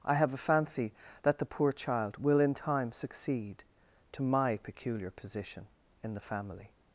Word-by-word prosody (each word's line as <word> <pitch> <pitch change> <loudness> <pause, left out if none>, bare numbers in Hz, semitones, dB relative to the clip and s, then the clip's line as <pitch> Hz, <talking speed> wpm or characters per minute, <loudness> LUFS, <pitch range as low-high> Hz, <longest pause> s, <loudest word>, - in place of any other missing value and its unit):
I 145 - +3
have 145 -2 +4
a - - -4
fancy 150 -7 +2 0.3
that 145 0 +5
the - - -2
poor 145 -2 +2
child 115 -6 -2
will 145 0 +6
in 140 -1 +6
time 140 -5 -1
succeed 115 -5 -3 0.5
to - - -4
my 130 -4 +3
peculiar 110 -7 -6
position 100 +1 -8 0.4
in 110 -1 -6
the 100 - -7
family. 100 -3 -8
130 Hz, 165 wpm, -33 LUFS, 105-145 Hz, 0.5 s, will